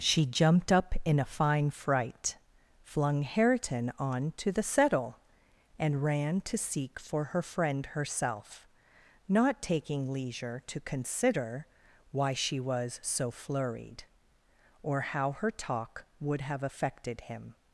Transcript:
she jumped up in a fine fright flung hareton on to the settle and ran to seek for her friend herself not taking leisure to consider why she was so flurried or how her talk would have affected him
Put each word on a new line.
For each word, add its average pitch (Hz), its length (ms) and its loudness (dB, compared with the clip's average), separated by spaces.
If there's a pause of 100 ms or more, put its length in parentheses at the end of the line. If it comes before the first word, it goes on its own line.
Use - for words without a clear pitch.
she - 220 4
jumped 165 480 6
up 185 220 6 (100)
in 147 160 4
a 131 60 2
fine 147 460 2
fright - 680 -2 (440)
flung 143 400 2
hareton 143 800 2
on 135 380 -2
to - 120 0
the 202 120 0
settle 143 560 2 (600)
and 147 240 2
ran 147 380 0
to - 160 -4
seek - 420 -4
for 151 280 -2
her 175 160 -2
friend 143 440 -2
herself - 800 -4 (600)
not 226 340 2
taking 143 480 -2
leisure 127 580 -6
to - 120 -8
consider 135 840 -2 (460)
why 135 200 0
she 131 300 -4
was 123 400 -4
so - 280 -2
flurried 117 760 -6 (760)
or 139 200 -2
how 139 300 -2
her 214 200 -2
talk - 540 -6 (120)
would 147 220 -2
have 135 240 -4
affected 127 560 -4
him 113 360 -14 (180)